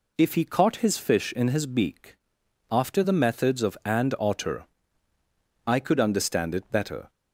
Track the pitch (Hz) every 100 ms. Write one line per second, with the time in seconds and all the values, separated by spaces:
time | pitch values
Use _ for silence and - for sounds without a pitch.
0 | _ - 160 - 160 - 202 - 220 -
1 | - 107 - - 123 151 143 127 85 -
2 | - _ _ _ _ _ _ 117 131 -
3 | 190 190 120 - 127 127 107 - 101 110
4 | 131 120 107 101 85 65 - _ _ _
5 | _ _ _ _ _ _ - 127 131 147
6 | 110 98 - 90 85 90 - 107 101 58
7 | - _ _